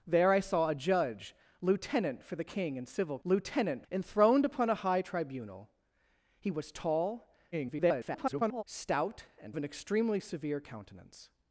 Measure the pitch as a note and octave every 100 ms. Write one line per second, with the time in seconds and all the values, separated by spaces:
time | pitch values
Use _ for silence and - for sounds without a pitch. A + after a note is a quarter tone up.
0 | - E3 F#3 G3 F#3+ F3 D#3+ C#3+ D3 F#3
1 | C#3 G#2 - _ _ _ F3+ G3 - C4+
2 | F3 B2+ - D#3+ E3 G3+ E3+ C3 B2 -
3 | F3 C3+ F3+ G3 - C#4+ G3 C3+ - F#3+
4 | F3+ G#3 G#3+ C4+ C#4+ - A3+ G#3 F#3+ F#3
5 | F#3 F3+ D3 C3 G#2+ F#2 G#2+ _ _ _
6 | _ _ _ _ G#3 D3+ D3 - E3+ D#3
7 | F3+ A#3+ _ _ _ E3+ B2+ D3 E3+ C#3+
8 | A#2 C3+ C4 C#3+ A3 A#3+ G#3 - - D3
9 | F3 - - - G#2+ D3+ C#3+ - - G#3+
10 | A3+ G3+ - D#3+ D3 C#3+ C#3+ A2+ G2+ F#2+
11 | - - - _ _